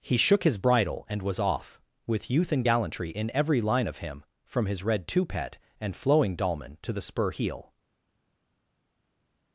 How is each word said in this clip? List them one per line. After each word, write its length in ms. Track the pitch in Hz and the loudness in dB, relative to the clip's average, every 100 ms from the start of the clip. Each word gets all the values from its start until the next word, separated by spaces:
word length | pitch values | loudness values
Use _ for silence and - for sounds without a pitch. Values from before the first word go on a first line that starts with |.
He 140 | - 123 | 0 0
shook 260 | - 202 | 4 4
his 140 | 160 104 | 4 2
bridle 480 | 127 123 90 69 - | 4 4 4 -2 -4
and 120 | 104 | -2
was 180 | 95 95 | -2 0
off, 400 | 98 80 - - _ _ - | 0 0 -6 -20 _ _ -2
with 240 | 110 - | -2 2
youth 200 | 131 - | 0 2
and 140 | 139 | 2
gallantry 480 | 117 117 87 - 82 | 2 2 0 -4 -6
in 220 | 101 110 | -4 -2
every 260 | 135 147 135 | 0 2 2
line 280 | 107 123 98 | 2 0 0
of 80 | - | -4
him, 260 | 80 71 - _ | -8 -10 -16 _
from 220 | _ 127 101 | _ -2 0
his 160 | 95 | -2
red 260 | 98 107 87 | 0 -2 0
toupet 500 | 180 175 87 65 - _ _ | -2 0 -4 -6 -10 _ _
and 140 | 104 | -6
flowing 420 | 95 127 156 107 87 | -4 2 4 2 0
dolman 420 | 95 78 64 76 | -2 -2 -8 -10
to 100 | - | -6
the 80 | 98 | -4
spur 300 | - - 98 | -4 -2 -2
heel. 440 | - 107 65 - _ _ _ _ _ _ _ _ _ _ _ _ _ _ _ _ _ _ | -2 -4 -4 -14 _ _ _ _ _ _ _ _ _ _ _ _ _ _ _ _ _ _